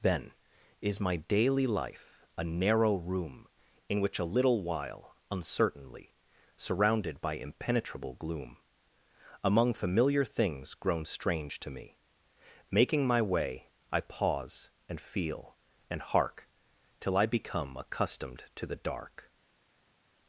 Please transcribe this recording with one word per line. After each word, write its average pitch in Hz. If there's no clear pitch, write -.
Then 80
is 101
my 90
daily 127
life 78
a 87
narrow 101
room 87
In 101
which 98
a 85
little 120
while, 71
uncertainly, 90
Surrounded 98
by 78
impenetrable 71
gloom, 73
Among 113
familiar 127
things 78
grown 85
strange 78
to -
me 64
Making 131
my 120
way, 80
I 82
pause, 71
and 80
feel, -
and 90
hark, -
Till 95
I 104
become 76
accustomed -
to -
the 80
dark. -